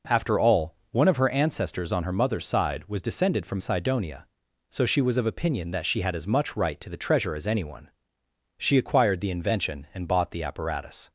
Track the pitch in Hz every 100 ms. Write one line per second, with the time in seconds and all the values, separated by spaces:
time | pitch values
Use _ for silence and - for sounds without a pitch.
0 | - 120 - 104 113 95 80 _ _ 110
1 | 170 135 131 135 151 - 92 - 85 92
2 | 85 95 127 98 - 113 80 73 - 104
3 | 113 - 190 127 - 101 - 95 90 131
4 | 85 67 - _ _ _ _ - 120 -
5 | 123 120 110 - 175 120 85 87 80 110
6 | 92 85 80 127 - 107 87 73 - 85
7 | - 151 95 76 92 110 76 64 76 _
8 | _ _ _ _ _ _ - 139 - 139
9 | 113 92 98 87 87 110 - 73 76 92
10 | 87 92 87 85 76 - 80 73 - -
11 | -